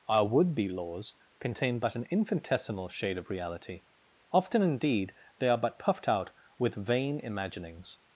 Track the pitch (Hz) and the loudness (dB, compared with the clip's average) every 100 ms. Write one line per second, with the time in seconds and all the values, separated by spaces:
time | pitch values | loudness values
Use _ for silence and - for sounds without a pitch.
0 | - 110 104 127 180 135 98 92 85 87 | 4 4 6 4 4 2 -2 -2 -6 -6
1 | 110 - _ _ 123 - 131 120 113 120 | -10 -14 _ _ -6 -2 0 0 -2 -2
2 | 120 190 208 185 - 127 - 98 92 - | -2 -2 0 -2 0 -2 0 -6 -6 -4
3 | 101 92 85 95 87 85 - 92 _ _ | -4 -4 -4 -6 -4 -8 -10 -12 _ _
4 | _ _ _ 185 185 226 185 135 151 107 | _ _ _ 0 2 2 2 2 2 2
5 | 98 - - _ 127 117 117 - - 185 | 0 -8 -20 _ 2 4 2 0 0 0
6 | - 104 90 _ _ _ 120 104 98 123 | 2 0 0 _ _ _ 0 0 0 0
7 | 139 147 120 101 98 98 85 85 90 - | 0 -4 -4 -4 -4 -6 -10 -12 -16 -16
8 | _ | _